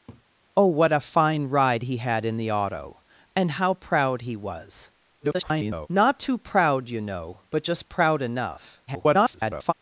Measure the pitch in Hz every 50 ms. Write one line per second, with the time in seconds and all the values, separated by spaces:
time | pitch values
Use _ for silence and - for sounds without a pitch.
0 | _ - - _ _ _ _ _ _ _ _ 196 202 190 160 143 165 156 156 147
1 | - - - 170 156 156 156 151 143 131 139 143 135 127 123 117 123 127 131 113
2 | 117 127 113 110 107 113 113 113 113 110 107 104 101 98 95 76 71 69 - _
3 | _ _ _ _ _ _ _ 190 185 165 139 190 190 185 190 _ - - 180 151
4 | 139 131 131 120 120 123 117 104 104 98 85 80 76 - - - - - _ _
5 | _ _ _ _ - 147 147 180 - - 156 156 107 107 90 80 76 - 170 196
6 | 214 254 262 - - - 254 220 _ - - 196 175 151 139 131 127 120 120 110
7 | 107 104 98 90 80 85 92 - _ _ - 156 - - 170 - - _ - -
8 | 170 160 156 147 135 117 120 127 120 92 69 - - - - _ _ - 135 185
9 | - 151 147 190 220 254 - - - 110 92 71 - - 170 _